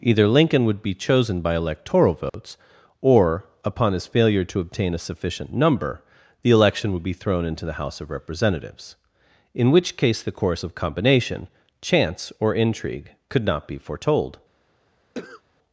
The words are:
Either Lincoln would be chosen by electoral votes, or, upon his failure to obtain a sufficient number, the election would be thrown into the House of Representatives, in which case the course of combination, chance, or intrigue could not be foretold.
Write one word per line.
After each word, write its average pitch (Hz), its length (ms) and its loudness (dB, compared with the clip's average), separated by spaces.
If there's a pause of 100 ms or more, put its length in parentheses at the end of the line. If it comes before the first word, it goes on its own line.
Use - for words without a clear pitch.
Either 107 260 4
Lincoln 139 380 4
would 104 160 0
be 98 140 -4
chosen 113 460 0
by 82 140 0
electoral 82 580 0
votes, - 440 -10 (440)
or, 101 440 4 (180)
upon 104 300 0
his 90 140 -4
failure 110 380 2
to - 140 -4
obtain 90 360 -4
a 87 100 -8
sufficient 82 480 -8
number, 113 480 0 (400)
the 120 100 4
election 107 400 4
would 87 120 -4
be 92 100 -6
thrown 90 320 -2
into 80 200 -6
the 76 140 -8
House 71 220 -8
of 76 80 -12
Representatives, 80 840 -6 (580)
in 123 160 2
which 180 280 2
case 113 260 0
the - 80 -6
course 90 320 -2
of 87 100 -10
combination, 92 760 0 (340)
chance, 110 580 -2
or 107 160 0
intrigue 85 560 -4 (180)
could 117 160 -2
not 78 220 -2
be 73 100 -10
foretold. 78 640 -4 (1300)